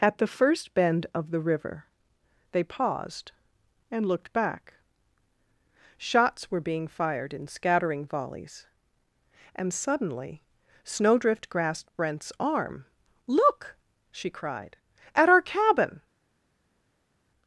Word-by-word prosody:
At 210 0 +4
the 225 - +2
first 290 +10 +2
bend 170 -2 +3
of 165 -1 -4
the 165 0 -1
river, 155 -2 -3 0.7
they 180 -1 +2
paused 250 +9 -5 0.6
and 225 -2 -2
looked 180 -3 -3
back. 225 -2 -2 1.2
Shots 240 0 +2
were 180 -2 -2
being 160 0 -4
fired 155 -3 -4
in 140 +1 -11
scattering 170 -3 0
volleys, - - -9 0.9
and 185 -1 -3
suddenly 175 - -4 0.4
Snowdrift 225 +1 +2
grasped 165 -2 -3
Brent's 155 -3 -4
arm: 290 +3 -2 0.4
"Look!" 285 +3 +3 0.4
she - - -7
cried, - - -9 0.4
"At 310 +3 +8
our 365 0 +10
cabin!" 420 +5 +2
180 Hz, 105 wpm, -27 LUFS, 160-245 Hz, 1.2 s, our